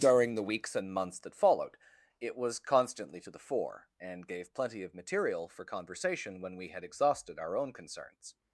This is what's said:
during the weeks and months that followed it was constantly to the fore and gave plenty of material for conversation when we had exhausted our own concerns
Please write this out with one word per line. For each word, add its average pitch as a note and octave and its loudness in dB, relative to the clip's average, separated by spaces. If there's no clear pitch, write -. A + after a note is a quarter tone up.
during B2 8
the A2 0
weeks G#2+ -2
and G2 -2
months F#2 -2
that - -14
followed G2 4
it A#2 -6
was A#2+ -2
constantly A2 2
to - -14
the - -16
fore D2+ -4
and F2+ -10
gave F2+ -10
plenty A2+ -4
of F2+ -10
material F#2 -2
for - -14
conversation F#2+ -6
when F#2 -8
we F2+ -10
had F2+ -10
exhausted A2 0
our E2 -2
own C3+ -4
concerns - -16